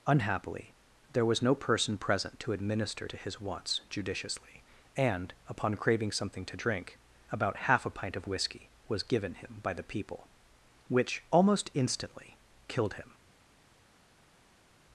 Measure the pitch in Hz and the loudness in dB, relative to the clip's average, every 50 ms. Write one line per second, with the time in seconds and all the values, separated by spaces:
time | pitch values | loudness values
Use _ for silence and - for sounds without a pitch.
0 | _ - 143 147 101 104 98 87 - 90 87 - - - - _ _ _ _ _ | _ 6 4 4 4 2 0 -2 -2 -6 -8 -8 -10 -14 -20 _ _ _ _ _
1 | _ - - 127 113 117 113 - 117 123 139 - - - 117 104 - - 107 98 | _ -2 0 2 4 4 4 4 6 4 4 4 4 2 2 2 4 0 -2 -2
2 | - - 104 95 - 92 - - - - 104 95 98 104 107 110 107 - - - | 2 2 2 2 2 -6 -8 -8 -4 -4 -4 -2 0 0 0 0 0 -2 -4 -8
3 | - - - - - 104 - - 104 98 87 - - - - - - - - 107 | -10 -10 -10 -10 -10 -10 -10 -6 -6 -6 -6 -6 -4 -4 -4 -4 -4 -6 -6 -4
4 | 95 98 92 - - 98 - - - - - - - - - - - - _ - | -4 -4 -4 -4 -6 -8 -8 -10 -10 -18 -20 -20 -20 -20 -20 -20 -20 -8 _ 2
5 | 135 123 98 90 92 - - - - - - - - 110 104 - - 127 117 107 | 2 2 2 0 -4 -8 -12 -18 -14 -14 -6 -2 -2 -2 -2 2 2 2 2 4
6 | 113 104 - - 104 95 - 92 92 - - 90 - 120 107 90 - - - - | 2 -2 -2 -4 -4 -4 -6 -10 -12 -10 -10 -4 -2 -2 -2 -2 -6 -10 -18 -20
7 | _ _ - - - - - 107 110 101 - - - - 131 120 - 110 - - | _ _ -20 -20 -10 -8 -2 0 0 -2 -2 -2 4 4 4 4 4 -4 -6 -6
8 | - 98 - 98 90 98 95 90 - - - - - - _ - - - 117 95 | -8 -6 -6 -8 -6 -4 -4 -2 -4 -4 -6 -14 -18 -20 _ -20 -6 -4 -4 -4
9 | - - 127 113 98 90 - - - - 113 107 - 101 92 82 87 - - 107 | 0 0 0 0 0 -4 -8 -10 -16 -16 -16 -6 -6 -6 -6 -6 -8 -6 -6 -6
10 | 95 - 87 - - - - _ _ _ - _ _ _ _ - _ - 123 123 | -6 -6 -12 -14 -16 -20 -20 _ _ _ -20 _ _ _ _ -20 _ 2 2 2
11 | 117 - - - - - - 170 190 202 208 190 - - - 147 127 120 - - | 2 2 -4 -8 -4 4 6 6 8 8 4 2 0 -4 0 0 0 0 0 -4
12 | - - - - - - - - _ _ _ - - - - 131 110 98 - - | -6 -10 -12 -18 -20 -20 -20 -20 _ _ _ -20 -14 -4 0 0 0 0 -2 -8
13 | - - - - _ _ - _ _ _ _ _ _ _ _ _ _ _ _ _ | -14 -16 -20 -20 _ _ -20 _ _ _ _ _ _ _ _ _ _ _ _ _
14 | _ _ _ _ - _ _ _ _ _ _ _ _ _ _ _ _ _ | _ _ _ _ -20 _ _ _ _ _ _ _ _ _ _ _ _ _